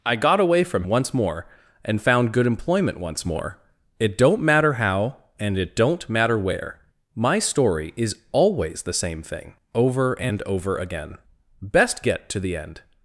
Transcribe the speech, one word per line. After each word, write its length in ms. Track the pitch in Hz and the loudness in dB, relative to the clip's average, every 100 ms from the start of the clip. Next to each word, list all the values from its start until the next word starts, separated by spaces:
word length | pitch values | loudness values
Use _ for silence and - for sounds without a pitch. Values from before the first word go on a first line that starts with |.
"I 100 | 120 | -2
got 240 | 120 147 196 | 2 2 4
away 240 | 180 175 | 4 4
from 220 | 175 101 90 | 2 -2 0
once 260 | 117 131 | 0 0
more, 340 | 131 95 80 - - _ _ | 0 0 -2 -12 -20 _ _
and 160 | - 107 | -4 0
found 320 | - 123 120 | 2 4 2
good 140 | 120 123 | 2 0
employment 520 | 113 - 185 147 82 | 0 0 0 0 -4
once 280 | 85 76 | -8 -6
more. 340 | 90 78 - - _ _ _ _ | -4 -4 -6 -10 _ _ _ _
It 180 | 110 98 | -2 4
don't 240 | 127 208 | 4 4
matter 340 | 156 151 151 | 2 4 2
how, 420 | 120 107 95 107 - _ - | 2 0 0 -2 -6 _ -6
and 180 | 104 95 | -2 -2
it 180 | 87 | -2
don't 340 | - 120 175 - | 2 2 2 -2
matter 300 | 113 113 113 | 0 2 2
where. 420 | 95 - - - _ _ _ | 0 -4 -8 -14 _ _ _
My 240 | 113 120 196 | -2 0 0
story 540 | - - 120 80 78 - | 0 2 2 0 -4 -4
is 240 | 113 92 _ | -4 -6 _
always 520 | 127 190 165 80 - | 2 2 2 -4 -6
the 100 | - | -6
same 300 | 87 90 80 | -4 -4 -6
thing, 320 | 80 - - - _ | -10 -12 -12 -20 _
over 380 | 117 127 127 131 - | 0 0 2 -2 -2
and 220 | 127 104 | -4 -4
over 340 | - 95 95 92 | -2 -4 -2 -4
again. 400 | 92 82 76 - _ _ _ _ | -4 -8 -10 -16 _ _ _ _
Best 420 | 98 170 233 - | 0 2 2 0
get 260 | 123 92 _ | -2 -2 _
to 80 | 104 | -6
the 160 | 92 82 | -4 -6
end. 260 | 78 78 _ _ | -10 -16 _ _